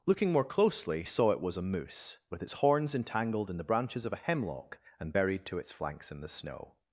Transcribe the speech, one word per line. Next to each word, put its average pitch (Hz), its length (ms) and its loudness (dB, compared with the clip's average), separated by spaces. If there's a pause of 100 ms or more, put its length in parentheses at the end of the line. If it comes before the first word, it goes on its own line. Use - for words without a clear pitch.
Looking 190 240 2
more 143 140 4
closely 90 580 0
saw 110 260 4
it 98 100 2
was 87 160 -2
a 90 60 -2
moose, 90 560 -4 (100)
with 87 140 -8
its - 120 -6
horns 147 420 4
entangled 110 560 -2
in 87 60 -4
the 85 60 -6
branches 113 400 0
of 113 80 -4
a - 80 -6
hemlock 101 600 -4 (180)
and 78 160 -8
buried 95 340 2
to 90 120 -4
its - 140 -6
flanks 73 380 -6
in 73 120 -10
the 76 60 -8
snow. - 480 -8 (160)